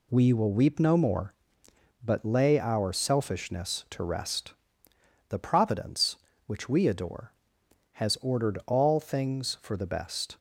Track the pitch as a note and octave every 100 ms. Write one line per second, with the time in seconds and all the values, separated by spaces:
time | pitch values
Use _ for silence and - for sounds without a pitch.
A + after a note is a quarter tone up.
0 | _ B2 B2+ A#2 G#2+ G2+ D3 D3 D#3+ E3+
1 | C3+ F#2 F#2+ _ _ _ - _ _ _
2 | A2+ G#2+ A2 B2 C#3 D3 G#2+ A2 F#2+ -
3 | - C#3 - F#2 - F2 E2+ - - -
4 | F2 E2+ - - - _ _ _ _ _
5 | _ _ _ G2+ - E3 G#3+ F#2+ F2+ -
6 | - - _ _ - G#2 - D3 E3 F2+
7 | F2 - - _ _ _ _ _ _ -
8 | G#2+ - C3 B2 A2 F#2 - B2 D3 D#3
9 | - C#3 C3+ C3+ B2+ - - G2+ F#2 E2
10 | D#2 - - -